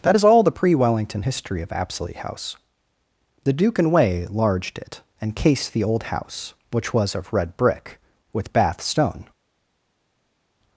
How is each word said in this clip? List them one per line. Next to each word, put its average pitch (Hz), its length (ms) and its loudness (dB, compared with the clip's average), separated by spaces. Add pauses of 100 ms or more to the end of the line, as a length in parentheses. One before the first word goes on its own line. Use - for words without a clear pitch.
That 196 140 4
is 202 80 4
all 226 200 8
the 175 80 4
pre 180 240 2
Wellington 113 500 0
history 92 400 -4
of 85 100 -8
Apsley 87 420 -6
House. - 420 -10 (880)
The 139 100 2
Duke 202 240 0
and 160 140 2
way 95 380 2
larged 101 480 -2
it, - 240 -16 (200)
and 110 140 -6
cased - 360 0
the 107 120 -2
old 110 200 -2
house, - 500 -10 (180)
which 117 200 -4
was 104 240 0
of 95 160 -8
red 87 240 -2
brick, - 440 -2 (340)
with 107 180 -6
Bath 98 300 0
stone. 117 440 -2 (1500)